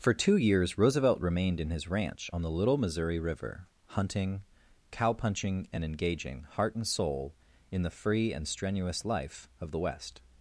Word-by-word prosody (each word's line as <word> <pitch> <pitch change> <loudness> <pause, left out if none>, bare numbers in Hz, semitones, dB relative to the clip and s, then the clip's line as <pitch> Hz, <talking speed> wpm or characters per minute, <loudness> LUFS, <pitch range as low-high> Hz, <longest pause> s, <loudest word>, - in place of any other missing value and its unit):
For - - +5
two 200 +1 +6
years 95 - +4
Roosevelt 135 +5 +6
remained 90 0 +1
in 80 -1 -3
his 80 -1 -4
ranch 95 +2 -3
on 85 - -4
the 80 -1 -3
Little 105 - +3
Missouri 85 - 0
River, 85 +2 -6 0.2
hunting, 100 0 -2 0.5
cow 115 0 +3
punching 100 -4 -2
and 85 - -3
engaging, 80 -5 -3
heart - - -1
and 115 -2 -3
soul, 70 -4 -1 0.4
in 95 -2 0
the 85 - -2
free 110 +3 +1
and 75 - -7
strenuous 95 -3 -2
life - - -4
of - - -9
the - - -3
West. - - -5
95 Hz, 175 wpm, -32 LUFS, 85-105 Hz, 0.5 s, two